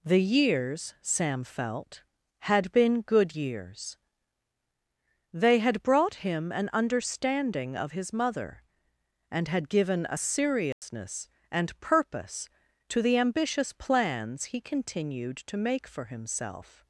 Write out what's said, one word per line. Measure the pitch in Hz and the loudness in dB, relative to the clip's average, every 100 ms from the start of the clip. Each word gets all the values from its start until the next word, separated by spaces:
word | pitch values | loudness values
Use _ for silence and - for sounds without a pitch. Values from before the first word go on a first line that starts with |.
The | 156 185 | 4 4
years, | 190 262 277 143 127 156 - - | 6 4 4 2 0 -6 -10 -12
Sam | - - 160 131 | -4 0 0 0
felt, | 123 - 117 117 - - _ _ _ _ | -4 -6 -4 -4 -8 -20 _ _ _ _
had | - 208 185 | 2 2 4
been | 247 233 240 | 4 6 2
good | - 220 185 | 4 4 4
years. | 151 135 113 90 98 - - _ _ _ _ _ _ _ _ _ _ _ _ _ | 0 -4 -6 -10 -14 -16 -16 _ _ _ _ _ _ _ _ _ _ _ _ _
They | 165 226 240 | 2 6 6
had | 233 208 | 4 2
brought | - 277 277 - | 2 4 2 0
him | 190 160 165 | -4 -2 -2
an | 165 202 | -4 0
understanding | 220 226 247 - - 262 277 269 160 127 | 0 2 0 -2 -4 -2 0 0 -2 -4
of | 135 147 | -4 -4
his | 165 185 | -6 -6
mother | 220 247 190 98 - _ _ _ _ _ _ _ | -2 -2 -2 -8 -12 _ _ _ _ _ _ _
and | 165 156 | -4 0
had | 180 147 | -2 2
given | 202 190 180 170 | 2 2 0 -2
a | 170 | -4
seriousness | - - 285 262 156 127 - 117 104 - - _ _ | -2 0 0 0 -2 -4 -8 -10 -10 -12 -14 _ _
and | 170 170 - | -2 -2 -6
purpose | - 320 - 117 - - - _ _ _ _ | 2 2 2 -8 -10 -12 -14 _ _ _ _
to | 240 | 0
the | 233 247 | 2 4
ambitious | 247 311 311 - 269 | 2 0 -2 -2 -4
plans | - - 254 196 123 110 131 - | -6 0 2 2 -2 -6 -8 -8
he | 247 | -8
continued | - 285 - 175 151 131 120 127 | -4 -4 -4 -6 -4 -4 -6 -8
to | - 202 | -8 -4
make | 226 262 - | -2 -2 -6
for | - | -10
himself. | 113 120 110 - 110 92 - _ | -8 -10 -8 -6 -6 -8 -16 _